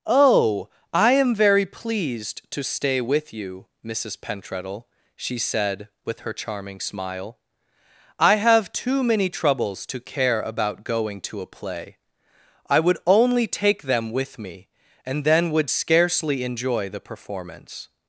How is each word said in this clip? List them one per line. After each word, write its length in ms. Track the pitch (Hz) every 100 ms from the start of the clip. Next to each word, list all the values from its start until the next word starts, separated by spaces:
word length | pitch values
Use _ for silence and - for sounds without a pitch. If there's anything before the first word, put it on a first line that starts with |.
| -
"Oh, 600 | 262 277 196 117 101 95 _ _
I 200 | 170 220
am 240 | 269 262
very 320 | 208 208 202 196
pleased 840 | - 226 220 156 117 107 - _
to 140 | -
stay 380 | 131 - 139 131
with 300 | 120 147 151
you, 360 | 113 95 92 95 _
Missus 340 | 113 113 110 -
Pentreddle," 720 | - 104 - 95 92 104 _ _ _
she 220 | _ - -
said, 520 | - 110 104 98 101 _
with 160 | - 113
her 120 | 117
charming 460 | - - 104 98 95
smile. 580 | - 101 92 92 101 120 _ _ _ _ _ _ _ -
"I 200 | 170 208
have 360 | 226 226 202
too 300 | - 247 269
many 260 | 240 220 190
troubles 560 | - 151 131 110 95
to 160 | - 127
care 400 | - - 131 113
about 420 | 104 113 107 95
going 380 | 110 113 107 101
to 180 | - 104
a 80 | 92
play. 500 | - 98 87 90 _ _ _ _ _ _ _
I 140 | _ 143
would 180 | 165 180
only 400 | - 208 247 247
take 380 | 226 - 202 208
them 260 | 135 120 113
with 300 | 123 131 -
me, 300 | 98 92 _ _ _ _
and 220 | - 147 143
then 240 | 160 175
would 200 | 151 143
scarcely 720 | - - 165 175 - 156 135
enjoy 440 | 123 120 127 117 98
the 140 | 98
performance." 880 | - 110 - 98 90 80 - - - _